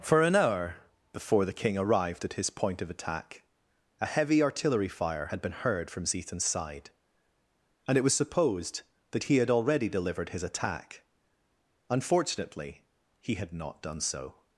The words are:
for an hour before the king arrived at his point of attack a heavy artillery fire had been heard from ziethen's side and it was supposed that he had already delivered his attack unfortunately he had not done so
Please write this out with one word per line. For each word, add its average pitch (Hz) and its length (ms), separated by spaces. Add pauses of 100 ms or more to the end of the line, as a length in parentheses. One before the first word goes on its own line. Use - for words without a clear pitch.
for 160 220
an 170 120
hour 98 420 (360)
before 104 320
the 92 80
king 104 240
arrived 98 480
at - 80
his - 160
point 95 320
of 87 80
attack - 540 (580)
a 110 60
heavy 151 340
artillery 135 460
fire 80 400
had 95 160
been 95 100
heard 87 400
from 90 140
ziethen's 87 400
side 76 460 (960)
and 131 100
it 127 60
was 135 120
supposed 127 680 (280)
that - 140
he 143 120
had 120 140
already 120 380
delivered 90 400
his 90 140
attack - 600 (880)
unfortunately 123 920 (340)
he 120 160
had 87 180
not 80 300
done 78 160
so 67 440 (160)